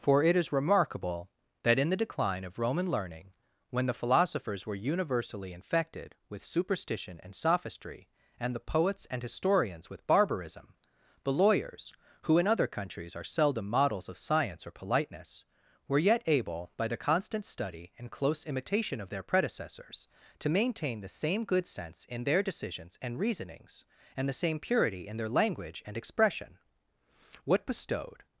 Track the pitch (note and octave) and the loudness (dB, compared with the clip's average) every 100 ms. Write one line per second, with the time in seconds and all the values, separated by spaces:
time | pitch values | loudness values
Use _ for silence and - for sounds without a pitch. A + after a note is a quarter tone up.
0 | - C#3 D#3+ F3 E3 C#3 D3 G3 D#3+ G2 | 4 4 6 2 2 0 2 2 2 -2
1 | F2+ F2 F2 _ _ _ A#2+ A#2+ D3+ F#3+ | -4 -4 -8 _ _ _ 2 4 4 0
2 | A3 - G#2+ F#2 F#2+ G2+ A#2 D3+ F#3 B2 | -2 0 -2 -2 -6 -2 0 0 0 -2
3 | F#2 D#2+ F#2+ _ _ _ _ B2 B2+ A#2 | -2 -10 -16 _ _ _ _ 0 0 0
4 | A#2+ C3 F3 D3+ - G2+ - G2+ A2+ F3 | 4 4 4 -2 -4 -6 -4 -4 -2 -2
5 | D#3+ B2 - G#2 F#2+ F2 - E3 D#3+ F2+ | 0 -2 -2 -8 -8 -10 -2 -2 0 -8
6 | D2+ - _ G#2 - - A#2 A2+ - A2 | -10 -16 _ -10 -2 -2 0 -2 -2 -4
7 | - E2+ G2 - E3 F3 - - E2+ - | -4 -12 -10 -2 2 2 0 -8 -10 -12
8 | - _ _ _ B2 A#2 - D#3+ F3+ G3+ | -16 _ _ _ -4 -4 0 2 2 0
9 | - B2 A#2 - F#3 G3 A2 E2+ - G2 | -6 -6 -6 -2 4 4 2 -4 -12 -10
10 | - F3+ G3+ G2+ E2 - - _ _ _ | 2 4 4 0 -4 -10 -16 _ _ _
11 | _ _ C#3 C#3 G3+ F3 E2+ - - _ | _ _ -2 4 6 4 0 -10 -18 _
12 | _ _ - D#3+ F#3 G#3+ C#3 - F#2+ - | _ _ 4 4 6 2 2 0 -6 -8
13 | E2+ E2+ - - D3+ A#2+ G2+ A#2+ C#3 G2+ | -8 -6 -2 2 4 2 0 2 4 0
14 | F#2 - - D#3 A#2 D#2+ - - G2 B2 | -4 -4 2 2 0 -6 -12 -10 0 0
15 | D#3 D#2+ - - _ _ _ _ - C#3 | 0 -8 -12 -14 _ _ _ _ -2 2
16 | F3+ A#3 - D3 G2 E2 F2 - A2+ A#2 | 4 4 4 2 2 -6 -6 -4 -2 0
17 | - E3+ - A3 - - G2+ E2+ F2 - | 2 2 0 -4 -4 -4 -4 -6 -14 -12
18 | A#2+ - C#3 D#3 D#3 C3 - G#3 G#3+ A#2+ | -12 0 0 0 -4 -6 -2 -2 -2 -6
19 | F#2+ G2+ - F#3+ C#3+ - D#2+ - - - | -6 -8 2 2 2 -4 -6 -8 -10 -16
20 | - _ - _ D3+ F3 B3 A3 C#3+ A2+ | -16 _ -20 _ 2 2 2 0 -4 -4
21 | G2 - D3+ G3+ A3 F#3 F3+ - E2+ - | -6 -4 -2 -2 2 0 0 -6 -6 -12
22 | - A#2+ B2 E3 G3 - F#2+ - F2 - | -8 -4 2 2 2 -4 -6 -8 -12 -8
23 | B2 A#2+ A3 A3 F2+ - - - - _ | -6 -2 -2 -2 -6 -12 -14 -16 -16 _
24 | _ - C3+ C3+ E3+ D#3 - A#3+ C3+ F#2 | _ -2 -2 0 0 -2 0 2 2 0
25 | F2+ A2 A2 C3+ A3 B2 E2 - - G#2+ | -6 -4 0 2 2 -2 -8 -10 -8 -8
26 | - - G#3+ - - - _ _ _ _ | -6 2 2 2 -12 -16 _ _ _ _
27 | _ _ _ - - F3 - A#3+ - F#2 | _ _ _ -10 2 2 2 -6 -2 -4
28 | - - - _ | -4 -12 -20 _